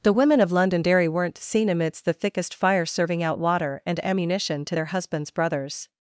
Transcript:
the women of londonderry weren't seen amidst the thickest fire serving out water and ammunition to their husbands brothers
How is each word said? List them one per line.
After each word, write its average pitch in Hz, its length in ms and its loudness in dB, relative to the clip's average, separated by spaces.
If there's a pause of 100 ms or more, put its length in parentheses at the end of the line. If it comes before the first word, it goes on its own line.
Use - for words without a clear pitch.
the 208 100 4
women 277 280 4
of 180 100 4
londonderry 180 560 2
weren't 170 300 -2
seen 220 320 0
amidst 165 360 -2
the 170 80 2
thickest - 420 -4
fire 185 320 0
serving 170 340 -2
out 160 160 -2
water 165 480 -2
and 175 200 -2
ammunition 175 640 -2
to 170 100 -4
their 160 140 -2
husbands 165 440 -6
brothers 156 580 -4 (200)